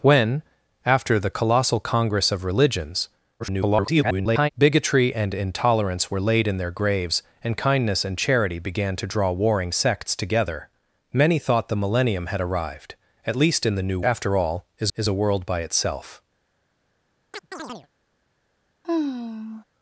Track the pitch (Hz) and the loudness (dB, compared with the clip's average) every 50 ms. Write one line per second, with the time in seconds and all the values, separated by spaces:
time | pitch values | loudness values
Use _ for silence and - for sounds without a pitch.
0 | - 135 147 135 113 110 127 151 - _ _ _ _ _ _ _ _ 123 131 131 | 6 6 6 6 6 4 0 -2 -4 _ _ _ _ _ _ _ _ 2 2 2
1 | - - 117 104 92 98 - - 117 110 117 127 131 - 131 110 _ - - 117 | 4 2 0 2 2 -2 -2 0 0 2 2 2 2 2 -2 -2 _ 0 0 0
2 | 117 110 104 101 95 - 104 90 92 92 90 113 143 139 - 92 78 73 90 - | 0 2 0 0 0 0 -2 -2 -4 -2 2 4 4 4 2 -2 -6 -6 -6 -6
3 | - - _ _ _ _ _ _ - - 95 95 98 101 104 107 101 - 160 156 | -6 -6 _ _ _ _ _ _ -8 -4 -2 0 2 2 2 2 2 2 2 2
4 | 135 - - 95 95 110 113 131 147 147 _ - 143 151 139 151 - - - 135 | 2 2 0 0 0 2 2 2 2 0 _ 2 2 4 4 2 0 2 2 2
5 | 123 127 - 110 104 98 101 98 101 95 - - - 123 113 110 104 95 90 90 | 2 2 0 -2 -2 -2 -2 -2 -2 -4 -2 0 2 2 2 2 2 0 -2 -4
6 | - - 98 95 95 110 113 113 107 107 95 95 90 87 87 - 104 104 101 95 | -4 -4 -2 -2 0 2 2 2 2 2 0 -2 -4 -6 -4 -2 0 0 0 0
7 | 87 85 - - _ _ _ _ - 117 113 - - 139 139 135 123 107 98 - | -2 -2 -4 -6 _ _ _ _ -6 -4 -4 -2 0 0 2 2 2 0 0 -2
8 | - 98 95 - - - 135 120 107 92 87 85 87 98 85 101 101 98 95 - | -2 -4 -4 -2 0 2 2 2 2 0 -2 -6 -8 -6 -4 -2 -2 -2 -2 -4
9 | - 95 - 107 98 92 90 90 101 113 110 98 90 87 - - - 131 104 - | -6 -4 -2 0 0 0 0 2 2 2 2 2 0 -2 -2 0 0 0 0 -2
10 | - - - - 107 90 107 113 104 85 80 71 - _ _ _ _ _ _ _ | -4 -8 -4 -4 -2 0 0 0 0 -2 -4 -8 -12 _ _ _ _ _ _ _
11 | _ _ - 127 143 165 175 143 - - 123 117 107 - 110 104 101 101 107 123 | _ _ 0 2 2 4 2 0 2 2 0 0 0 0 -2 -2 0 0 2 2
12 | 127 123 101 90 87 87 101 92 92 87 92 87 80 76 69 - - - - _ | 2 2 0 -2 -4 -4 -4 -4 -4 -2 -2 -2 -4 -4 -8 -12 -16 -20 -20 _
13 | _ _ _ _ _ - 110 127 151 170 151 - - 113 101 95 95 95 95 92 | _ _ _ _ _ -6 0 0 2 2 0 0 0 0 0 0 -2 -2 -2 0
14 | 90 123 117 - - 101 98 98 87 80 82 92 - _ _ _ 110 101 - - | 0 0 -2 0 -2 0 0 2 0 0 -2 -6 -8 _ _ _ -6 -4 -4 -2
15 | 107 107 98 98 104 104 101 101 90 - 92 85 82 80 - - - 90 76 67 | -2 -2 0 0 0 0 0 0 -2 -4 -4 -4 -4 -2 -4 -2 -2 -2 -4 -6
16 | - - - - _ _ _ _ _ _ _ _ _ _ _ _ _ _ _ _ | -10 -16 -20 -20 _ _ _ _ _ _ _ _ _ _ _ _ _ _ _ _
17 | _ _ _ _ _ _ - 427 _ _ 381 294 311 - 247 170 135 _ _ _ | _ _ _ _ _ _ -20 -20 _ _ -14 -12 -12 -12 -12 -14 -14 _ _ _
18 | _ _ _ _ _ _ _ _ _ _ _ _ _ _ _ _ _ 339 339 330 | _ _ _ _ _ _ _ _ _ _ _ _ _ _ _ _ _ -2 0 0
19 | 302 277 254 240 233 226 220 220 220 220 220 220 214 _ _ _ | 0 -2 -4 -6 -8 -10 -10 -10 -10 -12 -12 -14 -18 _ _ _